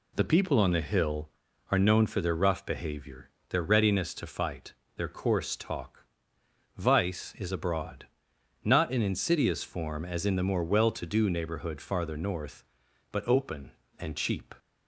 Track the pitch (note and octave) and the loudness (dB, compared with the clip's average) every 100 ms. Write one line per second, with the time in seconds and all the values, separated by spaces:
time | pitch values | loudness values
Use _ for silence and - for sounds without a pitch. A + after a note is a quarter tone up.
0 | _ - G2 E3+ F#3 B2 F#2+ F2 D2 F#2+ | _ -2 2 2 4 4 4 2 2 0
1 | D#2 D2+ D2+ _ _ _ _ G2 G2+ A2 | 2 -2 -6 _ _ _ _ 2 6 6
2 | A2 G#2 E2+ E2 G2 F#2 - D2+ D#2 D2 | 4 2 0 2 2 2 -4 -4 -4 -6
3 | C2+ C2 - _ _ F2+ E2 G#2+ A2 G2 | -10 -16 -20 _ _ -4 2 4 4 2
4 | F2 - E2+ - E2 C#2+ - _ _ - | -2 -8 -10 -4 -4 -6 -16 _ _ -8
5 | E2+ - A#2+ G#2 F2+ - - D2+ C2+ _ | -8 -4 0 0 -2 -10 -6 -8 -8 _
6 | _ _ _ _ _ _ _ - G2+ C3 | _ _ _ _ _ _ _ -2 2 4
7 | F2+ F#2 - - F#2 F2+ F2 E2 C2+ - | 2 -6 -12 -10 -6 -2 -2 -2 -4 -12
8 | - _ _ _ _ _ G#2+ C3+ D#3+ B2 | -20 _ _ _ _ _ 2 2 2 0
9 | G2+ F#2+ - E3 A2 E2 - F2+ D#2 D2+ | 0 -2 0 2 2 0 -6 -4 -4 -4
10 | E2+ F2 G2 F#2 F#2+ F#2 E2+ G#2 A2+ A2 | -4 -2 0 0 0 0 2 2 2 0
11 | E2+ G#2+ G#2 E2+ D#2+ D#2+ E2+ D2+ - F#2 | -2 0 2 0 -4 -6 -6 -8 -4 -4
12 | D#2+ D#2 G2 F2 D2+ - _ _ _ _ | -2 -4 -4 -4 -8 -12 _ _ _ _
13 | _ G2+ A#2 C3 C3+ D2+ C#2 _ _ - | _ -6 2 0 0 -10 -10 _ _ -8
14 | E2 D#2+ - E2 - - _ _ | -6 -4 -4 -4 -6 -20 _ _